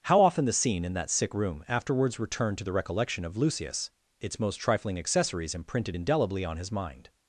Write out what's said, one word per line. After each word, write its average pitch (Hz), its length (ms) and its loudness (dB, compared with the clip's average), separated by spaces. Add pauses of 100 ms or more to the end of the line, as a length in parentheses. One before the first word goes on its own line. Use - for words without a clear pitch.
How 185 140 6
often 180 280 6
the 147 80 2
scene 90 320 0
in 90 80 -4
that 87 160 -2
sick - 260 0
room 92 340 -2
afterwards 127 520 0
returned 107 400 -2
to 101 40 -8
the 95 80 -2
recollection 95 540 -2
of 85 100 -8
Lucius, 113 540 -2 (300)
its - 200 -8
most 104 180 0
trifling 101 420 0
accessories 85 560 0
imprinted 87 420 -2
indelibly 95 480 0
on 82 140 -4
his 90 120 -8
mind! 90 420 -6 (180)